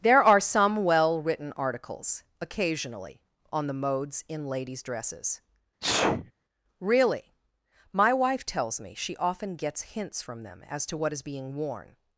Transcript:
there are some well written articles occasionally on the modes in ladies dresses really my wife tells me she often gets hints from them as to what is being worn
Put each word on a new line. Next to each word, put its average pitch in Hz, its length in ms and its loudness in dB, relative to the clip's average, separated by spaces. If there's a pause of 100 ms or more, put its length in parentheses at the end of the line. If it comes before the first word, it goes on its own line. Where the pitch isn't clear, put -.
there 247 220 8
are 202 160 10
some 208 440 4
well 165 380 4
written 151 320 -2
articles - 680 -6 (180)
occasionally 135 800 -6 (320)
on 151 140 0
the 139 60 -2
modes 139 540 -2
in 151 200 -8
ladies 131 340 -6
dresses - 600 -6 (1400)
really 214 520 0 (600)
my 202 200 4
wife 262 320 0
tells - 360 -4
me 95 160 -14
she - 220 -8
often 180 380 -4
gets - 380 -8
hints 202 300 -8
from 117 220 -12
them 92 200 -18
as 147 220 -8
to 165 100 -8
what 156 180 -2
is 139 100 -10
being 139 360 -10
worn 135 400 -8 (220)